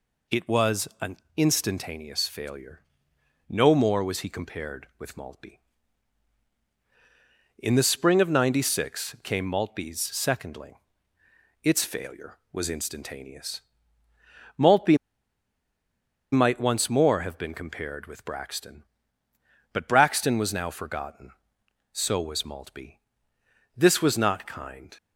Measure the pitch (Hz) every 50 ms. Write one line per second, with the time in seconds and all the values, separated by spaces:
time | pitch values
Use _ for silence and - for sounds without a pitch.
0 | _ _ _ _ _ _ - 120 - - 113 117 113 110 110 101 - - - _
1 | - 92 95 _ _ _ _ - 156 156 147 - - 107 95 90 - - 80 78
2 | 78 73 - - - - - 78 73 71 71 69 64 65 80 - _ _ _ _
3 | _ _ _ _ _ _ _ _ _ _ - 104 123 147 156 147 117 107 104 101
4 | 95 92 92 - - 98 - - 90 - - 85 78 73 69 65 - _ _ _
5 | - - - 76 69 65 71 _ - - - _ _ _ _ _ _ _ _ _
6 | _ _ _ _ _ _ _ _ _ _ _ _ _ _ _ _ _ _ _ _
7 | _ _ _ _ _ _ _ _ _ _ _ - - 113 120 131 131 - - -
8 | - 170 180 190 190 170 156 135 123 131 127 139 135 - - - 76 67 - -
9 | - - - - - - 107 95 92 95 90 95 107 - _ - 85 80 82 -
10 | - - - - - 143 127 - - 85 73 73 71 69 - _ _ _ _ _
11 | _ _ _ _ _ _ _ _ _ _ _ _ _ 147 160 - - - - 62
12 | 64 67 64 - 71 73 - _ _ _ - 92 87 85 82 76 - - - 73
13 | 69 - 73 67 67 67 67 71 - - - - _ _ _ _ _ _ _ _
14 | _ _ _ _ _ _ _ - - - _ - 135 165 202 196 202 - 156 143
15 | _ _ _ _ _ _ _ _ _ _ _ _ _ _ _ _ _ _ _ _
16 | _ _ _ _ _ _ 135 131 123 120 123 - 120 123 120 110 - - 117 131
17 | 156 151 110 90 85 92 85 _ 87 80 80 - 87 82 - - 80 73 71 73
18 | 71 78 73 - _ - 73 67 69 - - - - 69 67 78 _ _ _ _
19 | _ _ _ _ _ _ _ _ _ _ _ _ _ _ _ 98 87 - 120 131
20 | 147 147 - - - 139 120 113 107 92 101 92 87 85 - - 85 78 - 76
21 | 71 73 - _ 67 64 - _ _ _ _ _ _ _ _ _ _ _ _ -
22 | - - 107 92 82 78 76 78 - 78 73 69 67 - _ 69 65 - _ _
23 | _ _ _ _ _ _ _ _ _ _ _ _ _ _ _ 120 151 175 - -
24 | 165 147 - 113 113 104 95 95 - - - 80 69 65 65 65 65 85 - -
25 | _ _ _